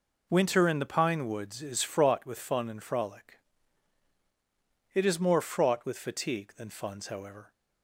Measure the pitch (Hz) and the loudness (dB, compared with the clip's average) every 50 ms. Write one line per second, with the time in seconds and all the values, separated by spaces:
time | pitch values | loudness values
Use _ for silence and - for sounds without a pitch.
0 | _ _ _ _ _ _ 170 180 196 185 - 190 175 170 156 147 139 - - 165 | _ _ _ _ _ _ 2 2 2 4 4 4 4 4 4 0 -2 0 2 2
1 | 160 165 165 156 135 113 107 104 104 101 107 120 156 143 123 - - - - 170 | 2 4 2 -2 -4 -4 -4 -6 -6 -10 -12 -14 -12 -6 -4 -4 -4 -2 2 4
2 | 151 135 120 - - 135 117 - - - 139 123 117 113 110 107 - - 135 123 | 6 6 4 2 -2 -12 -12 -12 -4 -2 -2 -2 -2 -4 -8 -12 -8 -4 -2 -2
3 | 110 101 101 - _ - - _ _ _ _ _ _ _ _ _ _ _ _ _ | -2 -4 -8 -16 _ -20 -20 _ _ _ _ _ _ _ _ _ _ _ _ _
4 | _ _ _ _ _ _ _ _ _ _ _ _ _ _ _ _ _ _ _ 190 | _ _ _ _ _ _ _ _ _ _ _ _ _ _ _ _ _ _ _ 0
5 | 190 202 170 165 180 180 175 156 - - - - 160 127 120 120 - 135 120 - | 2 2 0 2 2 4 4 4 2 -2 0 2 4 4 4 0 -2 -10 -10 -6
6 | - 131 - - - 160 131 101 101 - - - 117 107 - - - 104 98 101 | -8 -8 -8 -6 -4 -4 -4 -6 -6 -12 -16 -14 -14 -14 -10 -8 -8 -8 -8 -10
7 | - - 113 98 98 101 98 104 104 _ _ _ _ _ _ _ | -10 -10 -10 -10 -10 -14 -16 -18 -20 _ _ _ _ _ _ _